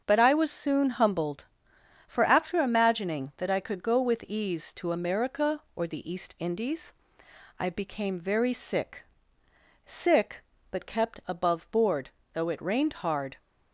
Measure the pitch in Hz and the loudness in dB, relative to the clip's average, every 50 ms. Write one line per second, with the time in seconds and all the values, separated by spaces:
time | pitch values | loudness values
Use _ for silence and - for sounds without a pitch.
0 | _ - 208 214 233 262 285 311 320 285 - - - 285 277 277 277 269 233 - | _ 2 4 6 6 6 6 4 2 0 -2 -4 -2 0 2 2 2 0 4 4
1 | 233 208 190 170 156 147 143 - - _ _ _ _ _ _ _ _ _ _ _ | 2 4 4 0 -2 -4 -4 -8 -14 _ _ _ _ _ _ _ _ _ _ _
2 | _ _ - - 233 - 233 311 - - - 349 285 247 233 226 226 226 233 226 | _ _ -2 0 4 6 4 4 4 2 0 0 2 4 4 4 4 4 4 2
3 | 208 175 160 143 135 143 _ - 185 185 190 196 190 - 208 180 - 226 233 254 | -2 -4 -4 -4 -6 -8 _ -6 -2 0 0 -2 -2 -4 -8 -4 0 0 2 2
4 | 262 247 233 233 - - 208 214 214 196 175 160 - - - - - 170 170 175 | 2 2 0 -2 -4 -8 -6 -4 -2 -2 -4 -4 -6 -10 -12 -6 -4 -4 -2 -2
5 | 175 175 185 208 240 262 - - 294 294 302 294 _ _ _ - 170 165 - 147 | -2 -2 0 0 -2 -4 -2 -2 0 0 0 -4 _ _ _ -6 -6 -4 -4 -8
6 | - - 180 180 - - - _ 170 175 175 180 226 262 320 330 - - _ _ | -8 -8 -8 -8 -8 -12 -10 _ -6 -4 -4 -4 -4 -4 -4 -6 -8 -16 _ _
7 | _ _ _ - - - - - - - _ - - 185 175 - 196 - - - | _ _ _ -20 -20 -20 -20 -20 -20 -20 _ -6 -6 -6 -4 -6 -8 -8 -6 -4
8 | 208 196 190 175 165 190 208 220 240 254 247 - - - - 165 - _ - - | -4 -4 -4 -4 -4 -2 0 2 2 0 -2 -4 -6 -2 -2 -2 -2 _ -12 -20
9 | - _ _ _ _ _ _ _ _ _ _ _ _ _ _ _ _ - - - | -20 _ _ _ _ _ _ _ _ _ _ _ _ _ _ _ _ -14 -12 -2
10 | - 349 339 240 202 _ - - _ _ _ _ _ _ - 185 - - - 226 | 2 4 4 4 4 _ -10 -20 _ _ _ _ _ _ -8 -8 -8 -4 -2 -2
11 | 220 - - - _ - 180 170 - 175 170 165 - _ - 220 226 202 165 139 | -2 -2 -4 -12 _ -8 -6 0 2 2 2 0 -4 _ 2 2 2 4 2 0
12 | 131 - _ _ _ _ _ 160 165 170 156 - - 170 208 262 294 311 - - | -4 -8 _ _ _ _ _ -4 -2 -2 -4 -4 -4 -2 0 0 0 -2 -2 -4
13 | - 170 156 143 139 139 - - _ _ _ _ _ _ | -2 -2 -2 -2 -4 -6 -10 -16 _ _ _ _ _ _